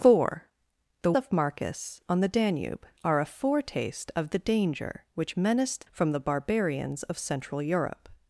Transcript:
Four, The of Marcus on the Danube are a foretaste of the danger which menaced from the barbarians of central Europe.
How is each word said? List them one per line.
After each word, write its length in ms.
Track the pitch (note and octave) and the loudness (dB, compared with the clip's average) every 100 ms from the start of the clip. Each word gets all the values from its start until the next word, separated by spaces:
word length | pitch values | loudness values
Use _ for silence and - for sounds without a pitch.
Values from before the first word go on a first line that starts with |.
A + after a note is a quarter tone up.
Four, 480 | B3+ G#3 C3 - - _ _ _ _ _ | 10 8 4 -2 -14 _ _ _ _ _
The 80 | F3 E3+ | 2 2
of 160 | C4 | 2
Marcus 680 | F3 C#3+ - A2+ C#3 - - - | 0 0 -2 -8 -6 -12 -16 -2
on 120 | F3+ | 0
the 80 | F#3+ | 2
Danube 580 | A3+ G#3+ D#3 - - - _ | 2 0 0 -4 -8 -12 _
are 160 | E3+ D3+ | 0 0
a 80 | D3+ | 0
foretaste 880 | - C4+ D4 C#4 C3+ A2 - - | -2 0 0 0 -4 -4 -6 -6
of 160 | - D#3 | -6 -2
the 80 | G3 | -2
danger 680 | - A3 F#3 C#3+ - - _ | 0 2 0 -2 -8 -10 _
which 240 | - D#3+ - | -6 -4 0
menaced 500 | G3 A#3+ C4 - - | 2 2 0 -4 -14
from 220 | - D#3+ | -2 0
the 80 | C#3+ | 0
barbarians 840 | - C#3 C#3 A3+ F3+ C3+ C#3 C#3 | -2 -2 0 0 0 -2 -6 -8
of 140 | - E3 | -8 -8
central 460 | - C#3 - C#3+ | -6 -6 -4 -6
Europe. 460 | D3 F3 C#3+ - - - | -2 0 -2 -6 -18 -20